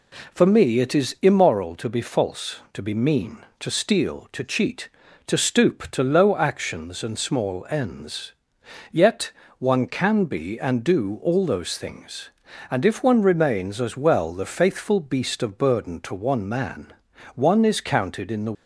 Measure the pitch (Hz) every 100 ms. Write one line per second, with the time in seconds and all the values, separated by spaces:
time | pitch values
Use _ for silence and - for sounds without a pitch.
0 | _ - - - 180 220 147 117 123 151
1 | 123 - 190 196 175 107 85 87 123 117
2 | - - 95 - - - _ - 98 107
3 | 135 143 104 113 - _ 127 - - 196
4 | 98 73 - - - - 208 - - _
5 | _ _ - - - - 208 - - -
6 | 131 160 202 185 151 - - 85 82 90
7 | 117 107 - 139 101 92 - 151 120 127
8 | 76 - - _ _ _ - - - 156
9 | 202 233 - _ - _ 127 127 123 -
10 | 190 214 165 98 82 113 139 123 113 180
11 | 98 110 170 175 180 92 85 - 82 -
12 | - - - _ _ - - 127 180 220
13 | 262 240 190 170 156 101 92 104 120 131
14 | 156 120 82 87 95 - 185 - - 202
15 | 151 135 - - 117 95 139 117 90 82
16 | - 95 113 139 139 123 104 - - -
17 | _ _ - - 143 214 220 202 - 131
18 | 92 - 95 107 107 104